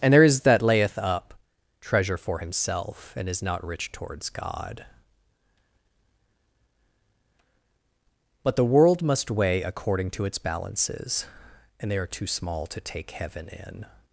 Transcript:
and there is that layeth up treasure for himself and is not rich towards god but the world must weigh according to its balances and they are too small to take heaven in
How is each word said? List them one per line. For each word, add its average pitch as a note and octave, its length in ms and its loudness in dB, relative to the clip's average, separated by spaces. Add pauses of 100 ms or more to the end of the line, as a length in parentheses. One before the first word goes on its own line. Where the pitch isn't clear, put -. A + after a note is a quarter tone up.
and C3+ 120 6
there D3 100 12
is C#3 180 6
that A#2 200 6
layeth A2 360 4
up F#2 380 -4 (440)
treasure F#2+ 380 0
for E2+ 220 -6
himself - 760 -8
and F#2 140 -4
is F2+ 140 -6
not F2+ 220 -4
rich E2+ 260 -8
towards - 380 -12
god G1+ 560 -10 (3500)
but C3 120 0
the B2+ 100 4
world D#3+ 380 6
must C#3+ 260 0
weigh F#2+ 340 2
according F#2 480 -2
to G#2 140 -4
its G2 140 -6
balances - 840 -6 (540)
and G#2 120 -4
they G2+ 60 0
are F#2 100 -4
too - 200 -8
small E2+ 400 -6
to - 140 -12
take - 300 -12
heaven E2 380 -10
in F2+ 360 -14 (280)